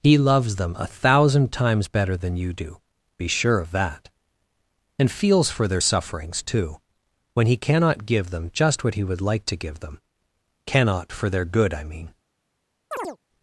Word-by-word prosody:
He 150 +1 +8
loves 135 -6 +3
them 90 -3 -4
a - - -4
thousand 135 +5 +4
times 110 -6 0
better 95 -2 -1
than 90 0 -5
you 90 0 -5
do, 100 - -11 0.4
be 90 - -5
sure 115 +7 +2
of 85 -3 -8
that, 95 -4 -4 0.9
and 135 -3 +3
feels 195 -5 +3
for 110 - -1
their 95 -2 -2
sufferings 85 -1 -1
too, 85 -10 -3 0.6
when 115 -2 +2
He 125 +1 +3
cannot 150 -4 +2
give 105 -6 -1
them 85 -1 -7
just 155 -4 +1
what 115 -3 0
He 105 - -3
would 95 -1 -5
like 105 +2 -2
to - - -2
give 80 -1 -11
them, 75 -1 -14 0.7
cannot 105 -10 +1
for 105 - -4
their 95 -2 -2
good, 95 +1 +1
I 75 -3 -7
mean. 80 +2 -14
100 Hz, 175 wpm, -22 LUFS, 90-125 Hz, 0.9 s, He